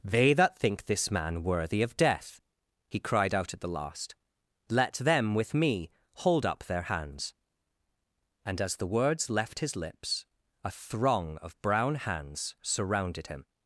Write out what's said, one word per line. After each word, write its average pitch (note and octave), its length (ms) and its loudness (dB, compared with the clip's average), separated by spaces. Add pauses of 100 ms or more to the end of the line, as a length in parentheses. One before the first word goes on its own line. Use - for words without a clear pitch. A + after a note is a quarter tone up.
"They B2 300 6
that F3+ 240 4
think G2+ 280 0
this - 260 0
man E2 320 0
worthy F2+ 400 0
of A#2+ 140 -4
death," - 440 0 (460)
he G#2+ 120 -4
cried G2+ 360 2
out F#2 180 0
at F#2 80 -12
the F2+ 60 -6
last," D2+ 480 -8 (540)
let A#2+ 240 4
them B2+ 420 2
with A2 180 0
me C3 380 0 (240)
hold E3+ 280 2
up F2+ 200 -2
their F2 200 -4
hands." D2 520 -6 (1080)
And F#2+ 160 -4
as F#2+ 180 -2
the F#2+ 100 -4
words B2+ 420 0
left A2 300 -2
his - 160 -4
lips - 500 -6 (380)
a G2+ 80 -4
throng G#2+ 680 -2
of - 220 -14
brown A2+ 340 2
hands D2+ 680 -6
surrounded F#2+ 680 -2
him. C#2 220 -12 (200)